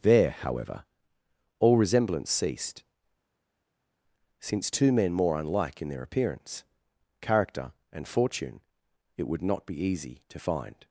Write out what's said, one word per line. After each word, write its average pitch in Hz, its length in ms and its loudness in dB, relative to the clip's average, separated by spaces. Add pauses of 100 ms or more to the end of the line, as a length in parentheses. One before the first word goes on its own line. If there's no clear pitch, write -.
There, 104 300 6
however, 60 540 -8 (720)
all 117 180 8
resemblance 104 540 2
ceased, - 520 -4 (1600)
since - 320 -4
two 139 200 2
men 101 220 2
more 87 260 2
unlike 78 440 -4
in 76 60 -8
their 65 140 -8
appearance, - 600 -6 (580)
character, 98 520 0 (200)
and 76 140 -10
fortune - 540 -4 (560)
it 80 100 -4
would 80 160 -4
not 95 240 -2
be 87 120 -10
easy 78 500 -6
to - 100 -16
find. 64 540 -6